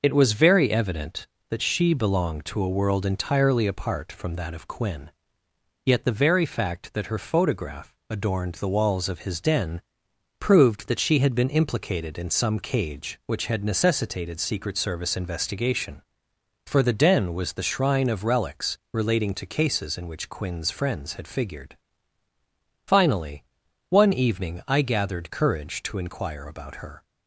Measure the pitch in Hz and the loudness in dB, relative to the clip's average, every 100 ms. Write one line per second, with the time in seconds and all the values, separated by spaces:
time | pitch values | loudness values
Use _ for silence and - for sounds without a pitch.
0 | 143 139 127 104 160 196 127 107 101 82 | 4 6 4 6 6 6 4 2 0 -2
1 | 76 - - _ _ 113 - - 175 147 | -6 -10 -16 _ _ -4 -2 2 2 4
2 | 107 95 85 78 - 107 92 92 98 98 | 2 2 0 -4 -4 -2 0 2 2 2
3 | 98 98 - 139 139 123 104 98 - 82 | 0 -2 0 2 4 4 0 -2 -4 -4
4 | 71 - 87 85 85 85 - - 110 76 | -6 -8 -6 -4 -6 -8 -12 -4 -4 -4
5 | 71 _ _ _ _ _ _ _ - 123 | -10 _ _ _ _ _ _ _ 0 2
6 | - 107 147 180 170 - 95 87 - 107 | 0 2 2 2 0 -2 -4 -4 -6 -8
7 | 95 92 - 160 180 85 76 69 - _ | -4 -6 0 0 2 -2 -6 -10 -14 _
8 | _ 107 101 92 90 - 98 101 107 95 | _ -4 0 0 -2 -2 0 2 2 0
9 | 90 87 101 85 151 151 82 85 _ _ | -4 -6 -6 -2 0 0 0 -6 _ _
10 | _ _ _ _ - 190 127 104 - 117 | _ _ _ _ 4 8 8 4 -4 -4
11 | - 151 135 120 127 147 160 107 - 90 | 2 4 4 2 2 2 0 -2 -4 -4
12 | 80 78 87 - 113 107 - 113 82 71 | -4 -6 -2 0 0 0 0 -2 -2 -6
13 | - - - 110 - 110 104 98 180 - | -10 -12 -6 -4 -2 -2 0 2 2 2
14 | 107 92 85 85 - 104 104 - - 85 | -2 -4 -6 -6 -4 -2 -4 -4 -4 -2
15 | 87 - 87 82 - 95 120 - - 73 | -2 -4 -4 -4 -4 -2 -2 -2 -6 -12
16 | _ _ _ _ _ _ - 143 123 107 | _ _ _ _ _ _ 0 2 2 4
17 | 156 175 90 85 - - 90 - 135 135 | 4 4 0 -2 -4 -4 -6 -2 0 2
18 | 131 104 107 123 78 - - - _ 113 | 0 0 0 0 -2 -6 -8 -8 _ -2
19 | 107 113 104 95 95 - 156 - 76 - | 0 2 0 -4 -6 -2 0 -2 -6 -8
20 | 87 80 - - 95 85 78 - 139 92 | -8 -8 -10 -6 -4 -4 -6 -2 -2 -2
21 | 71 - 80 - 107 69 65 - _ _ | -6 -10 -6 -4 -4 -8 -14 -20 _ _
22 | _ _ _ _ _ _ _ _ - 196 | _ _ _ _ _ _ _ _ 2 4
23 | 175 98 76 73 _ _ _ _ _ 190 | 4 2 -4 -12 _ _ _ _ _ 6
24 | 208 127 123 95 87 85 - 139 139 110 | 6 4 2 2 -4 -6 -2 0 2 0
25 | 98 90 85 - 151 80 73 - - 98 | 0 -4 -6 0 0 0 -4 -8 -6 -6
26 | 87 - 90 73 71 76 71 - 71 71 | -6 -4 -6 -6 -12 -12 -12 -12 -14 -14
27 | _ _ | _ _